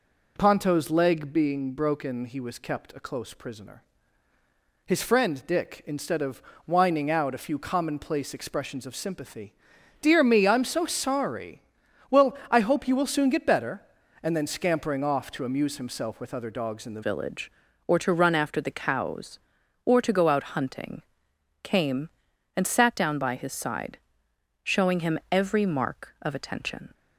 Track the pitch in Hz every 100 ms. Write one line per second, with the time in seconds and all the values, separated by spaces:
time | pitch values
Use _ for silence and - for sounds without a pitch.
0 | _ _ _ - 202 202 190 170 143 160
1 | 175 165 143 160 147 139 135 131 151 147
2 | 139 123 120 135 120 - - 127 - 139
3 | - 135 110 - 131 104 101 104 _ _
4 | _ _ _ _ _ _ _ _ - 180
5 | - 240 226 139 - 170 - - - 147
6 | - 160 139 127 - - - 175 185 156
7 | 143 160 139 127 - 143 - 180 160 147
8 | - 151 135 - - 156 135 139 131 -
9 | 202 185 - 117 101 _ _ _ _ _
10 | 302 330 254 226 190 240 254 320 349 -
11 | - 277 214 110 90 76 _ _ _ _
12 | _ 269 269 - - 240 208 285 - 262
13 | 285 - 277 285 - 151 113 190 _ _
14 | _ _ 160 165 147 - 180 156 156 135
15 | 147 139 - - 123 135 147 143 123 -
16 | 113 - 123 131 113 123 113 110 123 107
17 | 107 78 - - - _ _ _ - 170
18 | - 170 175 160 151 - - - - 131
19 | 82 - - - _ _ _ _ - 247
20 | 240 190 165 139 - - 131 - - -
21 | _ _ _ _ _ _ - 196 147 131
22 | 156 _ _ _ _ - 185 - 240 -
23 | 165 147 131 123 139 - 127 90 52 -
24 | _ _ _ _ _ _ - - 185 180
25 | 165 160 _ 185 196 214 202 143 117 -
26 | - _ 156 143 - - - - - _
27 | _